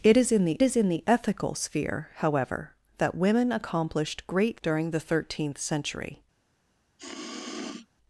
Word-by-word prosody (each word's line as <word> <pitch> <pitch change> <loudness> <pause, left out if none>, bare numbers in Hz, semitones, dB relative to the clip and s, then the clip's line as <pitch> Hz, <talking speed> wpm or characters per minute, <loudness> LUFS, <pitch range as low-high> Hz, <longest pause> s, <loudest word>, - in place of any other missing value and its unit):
It 220 +2 +9
is 250 -2 +5
in 215 -5 +5
the 160 -2 0
is 255 -2 +4
in 220 -5 +4
the 165 -2 -1
ethical 220 -5 +2
sphere, 155 0 -3
however, 145 -6 -1 0.2
that - - 0
women 225 +7 +4
accomplished 160 -9 -3
great 205 +6 +1
during 160 0 0
the 160 -1 -1
Thirteenth 155 -2 -3
Century. 145 - -4
165 Hz, 135 wpm, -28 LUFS, 155-220 Hz, 0.2 s, It